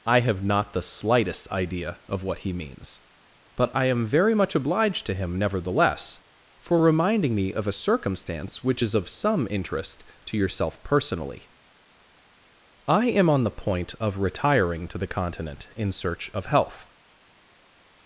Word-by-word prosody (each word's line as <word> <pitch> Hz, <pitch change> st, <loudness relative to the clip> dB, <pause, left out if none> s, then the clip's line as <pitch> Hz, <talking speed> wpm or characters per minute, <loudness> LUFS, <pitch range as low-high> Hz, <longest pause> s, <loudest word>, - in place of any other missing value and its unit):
I 120 Hz, +2 st, +6 dB
have 110 Hz, -6 st, 0 dB
not 100 Hz, +1 st, 0 dB
the 90 Hz, -, -1 dB
slightest 105 Hz, -1 st, +1 dB
idea 90 Hz, -2 st, -4 dB
of 100 Hz, -1 st, -5 dB
what 95 Hz, -, -4 dB
he 95 Hz, -, -5 dB
means; 75 Hz, -6 st, -8 dB, 0.5 s
but -, -, 0 dB
I 130 Hz, 0 st, +3 dB
am 120 Hz, -3 st, +1 dB
very 180 Hz, -, +4 dB
much 195 Hz, -4 st, +2 dB
obliged 185 Hz, +8 st, +1 dB
to 100 Hz, -, -1 dB
him, 90 Hz, -2 st, -4 dB
nevertheless, 95 Hz, -3 st, +1 dB, 0.4 s
for 170 Hz, -1 st, +2 dB
reminding 165 Hz, -, +4 dB
me 95 Hz, -2 st, -1 dB
of 105 Hz, -1 st, -3 dB
a 100 Hz, 0 st, +1 dB
circumstance 95 Hz, -1 st, -1 dB
which 130 Hz, -1 st, +1 dB
is 115 Hz, -3 st, +1 dB
of 100 Hz, -5 st, 0 dB
some 210 Hz, -, +1 dB
interest 95 Hz, -5 st, -4 dB, 0.2 s
to 110 Hz, -, -4 dB
yourself 95 Hz, -2 st, -1 dB
personally. -, -, -1 dB, 1.4 s
"I 225 Hz, +4 st, +4 dB
am 195 Hz, -6 st, +5 dB
on 140 Hz, -5 st, +4 dB
the 105 Hz, -, -2 dB
point 90 Hz, -4 st, -3 dB
of 105 Hz, -3 st, -2 dB
retiring 95 Hz, -, +1 dB
to -, -, -8 dB
the -, -, -3 dB
Continent 80 Hz, -5 st, -6 dB
in 105 Hz, -4 st, -2 dB
search 90 Hz, -2 st, -2 dB
of -, -, -6 dB
health. -, -, +1 dB
105 Hz, 155 wpm, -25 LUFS, 90-130 Hz, 1.4 s, I